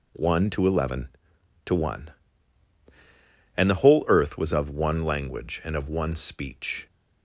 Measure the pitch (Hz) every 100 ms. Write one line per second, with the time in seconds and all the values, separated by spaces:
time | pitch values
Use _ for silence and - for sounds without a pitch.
0 | _ - 85 85 101 - 95 90 67 64
1 | 64 _ _ _ _ _ - 90 78 50
2 | 80 - _ _ _ _ _ _ _ _
3 | - _ _ _ _ - 95 92 139 151
4 | - 92 73 - 82 82 73 71 78 80
5 | 80 73 69 60 58 - 78 78 71 80
6 | 80 82 - - 69 - - - - _
7 | _ _